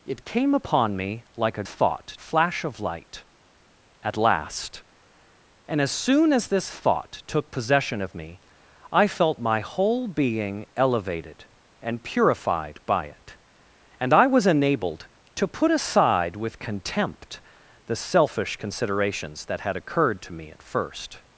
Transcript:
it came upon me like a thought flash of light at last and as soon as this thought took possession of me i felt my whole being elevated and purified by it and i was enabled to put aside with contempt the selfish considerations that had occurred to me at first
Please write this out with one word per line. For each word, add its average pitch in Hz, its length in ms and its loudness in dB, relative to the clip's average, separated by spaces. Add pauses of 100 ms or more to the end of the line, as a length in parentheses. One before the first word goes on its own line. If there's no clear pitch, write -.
it - 200 -8
came 277 300 2
upon 120 420 2
me 98 280 -6 (120)
like 113 200 0
a 107 80 -4
thought - 520 -2
flash 165 480 0
of 120 160 -8
light 85 440 -8 (800)
at 107 140 -4
last 101 680 0 (840)
and 147 160 0
as 139 80 0
soon 302 420 4
as 247 140 2
this 190 240 -2
thought - 560 -2
took - 240 -4
possession 123 500 0
of 95 140 -6
me 85 260 -14 (500)
i 185 160 4
felt 160 320 0
my 110 220 0
whole 226 480 -2
being 110 560 -2 (120)
elevated 92 680 -2 (380)
and 117 200 -6
purified 95 840 0
by 90 180 0
it - 320 -18 (640)
and 127 140 4
i 226 120 8
was 247 200 4
enabled 139 640 2 (260)
to - 120 -2
put 320 240 0
aside 104 640 2
with 110 220 -6
contempt - 840 -6 (420)
the 117 120 -4
selfish - 600 0
considerations 101 880 -4
that 90 160 -6
had 95 160 -4
occurred 113 460 -2
to - 100 -14
me 80 180 -12
at - 120 -20
first - 560 -6 (180)